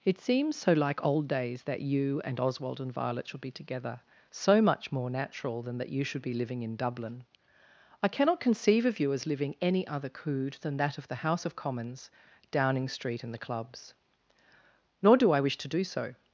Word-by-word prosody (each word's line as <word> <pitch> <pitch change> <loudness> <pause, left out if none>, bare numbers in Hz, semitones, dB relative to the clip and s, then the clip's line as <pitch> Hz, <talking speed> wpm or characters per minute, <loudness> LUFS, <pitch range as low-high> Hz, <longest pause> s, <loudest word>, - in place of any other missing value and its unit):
It 190 -2 +2
seems 280 +5 +2
so 185 -12 +4
like 145 -2 +1
old 145 +1 +2
days 125 -3 -2
that 140 -3 -4
you 140 +1 0
and 130 -1 -4
Oswald 130 +1 -2
and 130 -1 -6
Violet 120 0 -4
should 145 - -10
be 130 - -8
together, 125 -1 -8 0.3
so 200 +3 +6
much 215 -8 +3
more 125 -2 -2
natural 125 -2 -4
than 120 0 -7
that 125 - -5
you 135 +1 -2
should 140 0 -4
be 125 -1 -5
living 120 +1 -4
in 115 -1 -6
Dublin. 120 0 -5 0.8
I 200 - +5
cannot 290 - +3
conceive 230 -1 +4
of 245 -4 +2
you 145 -3 +1
as 135 +1 -3
living 145 -1 -2
any 185 +1 +2
other 140 -2 -5
cood 135 0 -4
than 150 -3 -4
that 145 +1 0
of 140 -4 -12
the - - -5
House 160 +7 -1
of 170 - -5
Commons, 125 -2 -7 0.4
Downing 130 -1 +2
Street, 125 -2 -5
and 115 - -9
the 115 - -9
clubs. 120 0 -8 1.1
Nor 215 +6 +10
do 240 -7 +6
I 140 -2 +4
wish 140 0 +1
to 145 - -7
do 165 +7 0
so. 185 - -5
140 Hz, 205 wpm, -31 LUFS, 125-160 Hz, 1.1 s, Nor